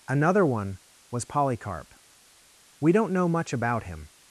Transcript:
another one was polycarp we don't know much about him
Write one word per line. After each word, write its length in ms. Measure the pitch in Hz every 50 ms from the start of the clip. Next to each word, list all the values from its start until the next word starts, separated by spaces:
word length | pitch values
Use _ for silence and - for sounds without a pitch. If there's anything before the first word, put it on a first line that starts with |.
| _
another 380 | - 131 139 151 170 185 208 185
one 340 | 143 123 107 101 98 98 - _ _ _ _ _ _
was 160 | - 123 -
polycarp 680 | - - 147 143 139 123 - - 104 90 76 - _ - - _ _ - _ _ _ _ - _ _ _ _ - - _ _
we 120 | 139 160
don't 220 | 175 220 226 160 185
know 140 | 185 180
much 260 | 170 165 165 160 - -
about 300 | 120 117 120 120 110 -
him 280 | 90 85 78 76 - _ _ - _